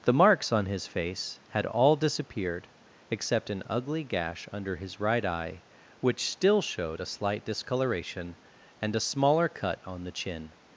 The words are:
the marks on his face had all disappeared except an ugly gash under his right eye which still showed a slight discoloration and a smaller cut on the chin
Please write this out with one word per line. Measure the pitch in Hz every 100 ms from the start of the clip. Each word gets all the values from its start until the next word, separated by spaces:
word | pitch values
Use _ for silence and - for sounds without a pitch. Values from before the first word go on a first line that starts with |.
the | -
marks | 131 196 180 -
on | 110
his | 95 98
face | - 95 85 98 - - -
had | 107
all | - 120 135
disappeared | 151 147 - - - 90 87 - - - - -
except | 110 - 110 -
an | 98 -
ugly | 113 131 160
gash | 135 95 82 87 -
under | 104 95 85
his | 92 -
right | 104 117
eye | 101 85 82 87 - - - -
which | 127 120 -
still | - 190 208
showed | - - 82 82
a |
slight | - - 101 104
discoloration | 107 107 - 127 131 92 85 - 87 85 - - - -
and | 107
a | 107
smaller | - 139 139 156 170
cut | - 95 85
on | - 92
the | 90
chin | - 98 82 78 - _